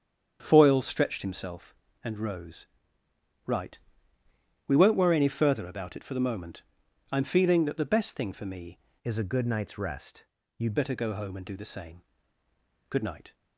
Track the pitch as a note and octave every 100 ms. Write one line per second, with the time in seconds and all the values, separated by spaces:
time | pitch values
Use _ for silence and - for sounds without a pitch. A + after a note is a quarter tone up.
0 | _ _ _ _ - D#3 D3 C3+ - -
1 | C#3+ - G2 F2+ F#2 F2 - _ _ _
2 | A#2 G#2+ A2 F#2 E2+ - - _ _ _
3 | _ _ _ _ - A2 F#2 - _ _
4 | _ _ _ _ _ _ - C#3 G3+ G3+
5 | F3+ D#3+ C#3+ - D3 A#2 F2+ F#2+ F2+ -
6 | - B2+ B2+ G#2+ E2+ - _ _ _ _
7 | _ C3+ C3 F3+ F3+ F3 D3 - D3 A3
8 | - - G#2+ - G2+ F#2 E2+ - _ _
9 | A#2+ A2 G2 B2+ A#2+ A2 G2 - F#2+ C#2
10 | - - _ _ _ _ A#2 G#2+ C3+ B2+
11 | A2+ G2 G2+ F#2 F#2 G2 G2+ - E2+ E2+
12 | _ _ _ _ _ _ _ _ _ C3+
13 | G#2 D2 - _ _